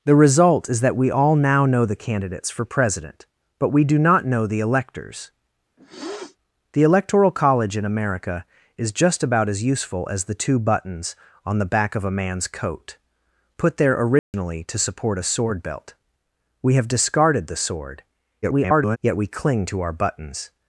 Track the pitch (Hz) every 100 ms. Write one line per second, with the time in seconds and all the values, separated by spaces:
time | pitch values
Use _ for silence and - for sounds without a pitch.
0 | - 147 147 135 175 143 - 120 123 101
1 | 131 127 147 156 139 139 139 123 113 104
2 | - 107 95 90 - - 117 - 117 90
3 | 73 - - _ _ _ 117 147 147 151
4 | 160 180 127 120 107 107 110 131 - -
5 | 50 - - _ _ _ _ _ _ -
6 | 330 415 370 _ _ _ _ 147 156 185
7 | - 202 196 - 143 131 107 104 101 107
8 | 104 92 - 90 - _ _ - 113 -
9 | 175 - 139 117 107 98 120 135 - 92
10 | - 98 90 104 - 127 110 107 95 85
11 | 85 - _ _ 90 104 92 110 104 107
12 | 95 98 95 92 - - 95 76 - -
13 | _ _ _ _ _ - 170 - 143 -
14 | 117 139 _ 101 87 82 82 107 - -
15 | 113 95 87 - 113 95 82 71 - _
16 | _ _ _ _ _ _ 131 131 117 123
17 | - 156 160 135 78 82 - 85 69 65
18 | _ _ _ _ 104 139 - 156 107 113
19 | 120 92 104 - 156 120 92 98 85 80
20 | 101 - 78 - - _